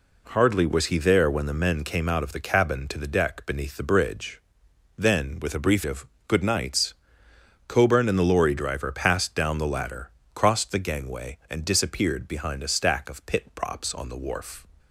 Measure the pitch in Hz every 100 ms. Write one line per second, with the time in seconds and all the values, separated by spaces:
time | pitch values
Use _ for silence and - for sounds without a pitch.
0 | _ _ - 110 120 101 85 80 - 87
1 | 87 95 78 73 71 73 90 80 76 87
2 | 82 82 71 80 - 95 82 67 69 73
3 | 71 80 82 - - 69 73 - 73 98
4 | 64 - - - _ _ _ _ _ -
5 | 110 92 69 80 73 73 76 101 76 67
6 | - _ - 104 98 110 65 - - -
7 | _ _ _ _ _ _ - 123 120 120
8 | 117 95 87 90 80 69 69 69 69 -
9 | 90 90 - - 78 78 76 65 57 60
10 | 67 _ _ - 107 110 - 98 87 76
11 | 64 62 62 - _ 78 78 92 - -
12 | 92 65 64 73 80 69 69 - 87 71
13 | - - - - - - - - - -
14 | 64 62 65 62 - - - - _